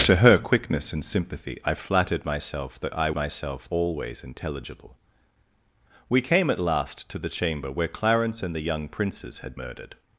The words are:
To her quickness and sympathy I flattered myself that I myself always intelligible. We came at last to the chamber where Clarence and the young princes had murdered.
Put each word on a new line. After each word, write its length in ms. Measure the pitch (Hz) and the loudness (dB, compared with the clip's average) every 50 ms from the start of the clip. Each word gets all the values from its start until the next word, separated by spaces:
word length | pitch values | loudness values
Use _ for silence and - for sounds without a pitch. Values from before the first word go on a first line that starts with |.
| - | 6
To 100 | - 95 | 6 6
her 240 | 87 117 123 104 85 | 10 10 10 10 10
quickness 540 | - - 127 113 - - 80 73 - - - | 6 2 2 2 2 0 -2 -2 -2 -2 -4
and 120 | 78 73 | -4 -4
sympathy 540 | - - 98 85 - - 80 - 67 62 - - | 0 -2 -2 -2 -2 -8 -10 -10 -10 -12 -4 -2
I 120 | - 82 | -4 -4
flattered 500 | - - - 95 92 90 - 85 76 - | -4 -2 2 2 2 4 2 0 -2 -2
myself 540 | 78 73 73 - - - 73 69 65 - - | -4 -4 -2 -4 -4 -4 -6 -6 -8 -8 -8
that 180 | - 78 - | -8 -6 -2
I 140 | 80 78 78 78 | -2 -2 0 0
myself 540 | 78 73 73 - - - 71 67 65 - - | -2 -2 -4 -4 -4 -4 -6 -6 -8 -8 -4
always 560 | 87 85 85 87 82 71 60 60 58 - - | -2 0 0 0 -2 -4 -6 -8 -8 -10 -12
intelligible. 720 | 64 - - - 80 71 67 60 - 67 - - 55 - _ _ _ _ _ _ _ _ _ _ _ _ _ _ _ _ _ _ _ - - _ _ | -14 -12 -6 -6 -6 -6 -6 -8 -10 -14 -14 -18 -20 -20 _ _ _ _ _ _ _ _ _ _ _ _ _ _ _ _ _ _ _ -20 -20 _ _
We 140 | 123 131 | 2 2
came 260 | 127 - 165 190 185 147 | 2 4 2 4 4 2
at 100 | 101 87 | 0 0
last 500 | 90 85 80 73 73 - - - - _ | 2 2 2 0 0 -2 -8 -12 -12 _
to 80 | - 85 | -8 -6
the 100 | 78 82 | -6 -6
chamber 420 | - - 90 82 80 73 67 67 | -4 -2 -2 -2 -2 -2 -6 -6
where 160 | 69 85 85 | -2 -2 -2
Clarence 560 | 78 - - - 110 113 117 117 113 113 - | -2 -4 -2 2 2 2 2 2 -2 -2 -4
and 120 | 98 87 80 | -6 -4 -4
the 80 | 80 | -4
young 260 | 78 85 80 78 76 73 | -2 -2 -2 -2 -4 -8
princes 500 | - - 104 98 - - - 60 - - | -4 -2 -2 -2 -2 -6 -8 -8 -10 -8
had 160 | - - 62 | -8 -10 -10
murdered. 400 | 65 64 62 58 - - - - _ _ _ _ | -10 -10 -10 -10 -12 -14 -16 -18 _ _ _ _